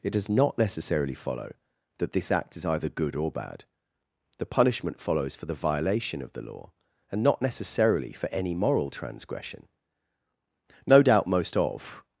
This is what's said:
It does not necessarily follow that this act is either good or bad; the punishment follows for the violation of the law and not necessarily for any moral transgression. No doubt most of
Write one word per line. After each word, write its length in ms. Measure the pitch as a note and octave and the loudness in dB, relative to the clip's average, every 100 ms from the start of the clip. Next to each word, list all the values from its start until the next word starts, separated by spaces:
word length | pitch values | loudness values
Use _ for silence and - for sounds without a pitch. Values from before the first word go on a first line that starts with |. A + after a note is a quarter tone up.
It 100 | G2+ | -2
does 160 | G#2 G2+ | -2 0
not 280 | G#2+ C#3 - | 2 2 2
necessarily 560 | G#2+ - - D#2 C#2 | 0 0 -2 0 0
follow 400 | C2 C#2 B1 G#1 - _ _ _ _ | -4 -6 -6 -8 -14 _ _ _ _
that 140 | F2 | -2
this 180 | F#2+ - | -2 0
act 260 | F2+ - E2 | -2 -2 -6
is 80 | |
either 240 | E2+ D#2 D#2 | -2 -2 -2
good 260 | - D2+ | -2 -2
or 140 | C#2 D#2 | 0 -4
bad; 360 | C2+ G1+ G1+ - _ _ _ _ _ _ _ | -4 -10 -14 -18 _ _ _ _ _ _ _
the 80 | - | -2
punishment 520 | - B2+ A#2 E2+ - | 4 4 4 -6 -6
follows 360 | - D#2 C#2 | -2 0 0
for 100 | - | -6
the 140 | D#2 D#2 | -8 -2
violation 640 | D#2 D2+ E2+ A2 - D2 | 0 0 0 -2 -2 -6
of 100 | B1+ | -8
the 80 | - | -10
law 300 | A1 G1+ G1+ _ _ _ _ | -10 -12 -16 _ _ _ _
and 100 | G#2 | 0
not 200 | B2 - | 2 2
necessarily 680 | C3 - G#2 - A2+ F2 A#1 | -2 -4 -6 2 2 2 -2
for 160 | - - | -6 -4
any 260 | F#2+ F#2 | -2 -2
moral 340 | F2 G#2+ C3+ C#2+ | 0 2 2 -2
transgression. 760 | - B1 A1 - - - - G1+ _ _ _ _ _ _ _ _ _ _ - | -6 -10 -10 -10 -10 -10 -14 -20 _ _ _ _ _ _ _ _ _ _ -14
No 200 | - C3+ | 6 8
doubt 240 | C3 G#2+ F2+ | 8 4 4
most 280 | F#2 E2+ | 0 2
of 480 | G2 D2+ G1+ - - _ _ | 0 0 -4 -12 -18 _ _